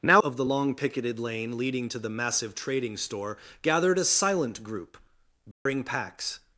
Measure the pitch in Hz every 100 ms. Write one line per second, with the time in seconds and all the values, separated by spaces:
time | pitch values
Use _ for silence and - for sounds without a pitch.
0 | - 196 151 123 131 139 139 127 143 135
1 | 120 113 117 113 113 120 131 127 120 120
2 | 110 110 120 110 113 - - 135 120 104
3 | - 104 101 104 - - 160 160 185 185
4 | 170 - 196 190 127 107 110 107 82 -
5 | - _ _ _ - - 139 135 127 127
6 | 95 - - - _